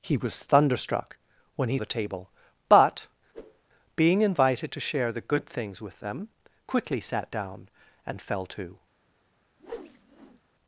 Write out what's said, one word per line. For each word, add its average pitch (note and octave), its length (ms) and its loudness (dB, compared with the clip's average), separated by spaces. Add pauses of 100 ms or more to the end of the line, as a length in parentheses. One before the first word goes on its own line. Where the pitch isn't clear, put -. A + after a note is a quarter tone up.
He D3 160 0
was A2+ 220 -4
thunderstruck - 760 2 (380)
when B2 140 -2
he C3 100 -2
the A2+ 80 -4
table, G2+ 460 -6 (380)
but, D#3+ 380 8 (920)
being F3 240 4
invited C#3+ 500 2
to - 100 -10
share B2 300 -2
the A2 120 -8
good C#3+ 240 -2
things G#2 340 -8
with G2+ 200 -12
them, C3+ 280 -8 (380)
quickly E3 340 -2
sat - 300 -4
down G2+ 380 -8 (380)
and F#2+ 140 -8
fell F#2+ 280 -4
to. F#2+ 320 -12 (1900)